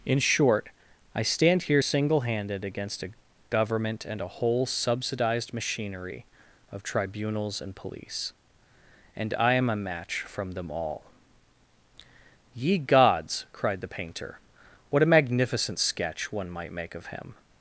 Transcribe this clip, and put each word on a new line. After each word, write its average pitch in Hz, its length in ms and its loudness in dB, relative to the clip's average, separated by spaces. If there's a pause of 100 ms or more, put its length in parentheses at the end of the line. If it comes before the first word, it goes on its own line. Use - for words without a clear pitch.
In 135 140 4
short, 127 520 4 (420)
I 113 100 -2
stand 170 400 4
here 143 180 4
single 143 440 2
handed 104 420 -2
against 101 400 -6
a 92 80 -8 (380)
Government 110 560 0
and 107 140 -6
a 101 80 -4
whole 120 380 0
subsidized 120 880 -2
machinery 98 720 -6 (460)
of 101 120 -10
tribunals 104 800 -4
and 95 140 -10
police, - 580 -10 (800)
and 107 240 -4
I 120 140 6
am 127 160 4
a 110 60 0
match 92 520 -6
from 95 260 -8
them 87 160 -6
all." 78 420 -6 (1400)
"Ye 147 240 0
gods!" 123 760 6
cried 101 260 -2
the 92 80 -8
painter, - 520 -10 (500)
"what 143 120 4
a 156 40 8
magnificent 123 760 4
sketch - 520 -4
one 95 200 -4
might 85 220 -8
make 85 200 -8
of 85 140 -12
him!" - 280 -12 (260)